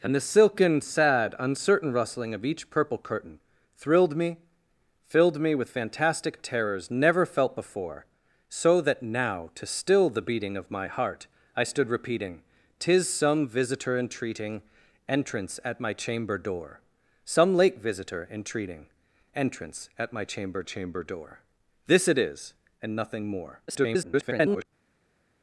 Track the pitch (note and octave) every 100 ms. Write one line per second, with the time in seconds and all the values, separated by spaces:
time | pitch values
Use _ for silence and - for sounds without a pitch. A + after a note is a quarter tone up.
0 | - C3+ - G#3 G#3+ - F#3 D3+ - -
1 | D3+ B2+ G#2+ - B2+ C#3 - G3+ D3+ B2
2 | A2+ - A2+ G#2+ B2 D#3+ - D#3 D3 A2+
3 | - A2 E2 D#2 _ _ _ _ C3+ E3+
4 | F3+ D3 E3+ E3 _ _ _ _ _ _
5 | _ D#3 F3 D3 D#3+ D3 A#2 B2+ A2 -
6 | D#3+ D3+ D#3+ - - A#2+ G#2+ G2 - B2
7 | D3+ F3 E3+ - C3 - - G#2 F2 C#2+
8 | _ _ _ _ _ - E3+ F3 D3 B2+
9 | A#2 A#2 B2 F#2 E2 - - - - G3
10 | F3 A2 G2 A2+ G2+ G2 F2+ G2+ F#2+ -
11 | A2+ F2 - _ _ - A#2+ - B2 A#2
12 | - A#2 G2 E2 _ _ _ _ - F3+
13 | E3+ - D3 D#3 C#3 A#2 B2 C3 - B2
14 | A#2+ - A#2 A2 G#2+ G#2+ _ _ _ _
15 | - C#3 C3 A2+ F#2+ - B2+ A2+ A2+ G2+
16 | - A#2 A2 G2 G2+ F2+ D2+ - _ _
17 | _ _ - - F3+ F3+ F#3 - A2 F#2+
18 | F#2+ F2+ F2 G#2+ G2+ A#2 G2 E2 D2 _
19 | _ _ _ C#3+ C3 - E2 - - -
20 | A#2 A#2 G2 - G2 F#2 F2 G#2 F2+ F2
21 | E2 F2+ D2+ - _ _ _ _ - F3
22 | F#3 C#3 F2 C#2+ - _ _ _ A2 A2
23 | G#2+ A2 G#2 G2 D#2 - - - B2+ A2+
24 | - C#3 - A#2+ F3+ G3+ - _ _ _
25 | _ _ _ _